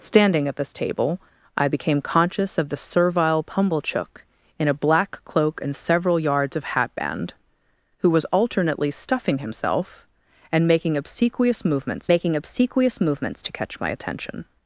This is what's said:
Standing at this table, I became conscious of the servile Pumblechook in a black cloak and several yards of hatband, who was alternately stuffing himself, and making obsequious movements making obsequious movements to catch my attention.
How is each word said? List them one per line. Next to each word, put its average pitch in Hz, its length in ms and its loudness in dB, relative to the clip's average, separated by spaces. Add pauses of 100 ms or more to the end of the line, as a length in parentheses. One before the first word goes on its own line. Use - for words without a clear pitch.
Standing 185 460 2
at 139 80 -6
this - 180 -6
table, 135 480 -4 (340)
I 143 120 0
became 147 340 0
conscious 180 560 0
of 151 120 -2
the 151 60 -4
servile 170 680 0
Pumblechook - 800 -4 (320)
in 151 100 0
a 143 60 2
black 160 520 0
cloak 151 360 0
and 139 140 -4
several 175 440 2
yards 143 360 0
of 147 80 -2
hatband, - 720 -4 (640)
who 180 100 4
was 160 160 4
alternately 180 640 0
stuffing 170 480 -2
himself, 110 720 -4 (440)
and 165 160 4
making 165 300 2
obsequious 240 680 0
movements 139 460 -2
making 170 280 4
obsequious 254 640 0
movements 143 440 0
to - 80 -6
catch - 300 -8
my 85 100 -2
attention. - 560 -6 (220)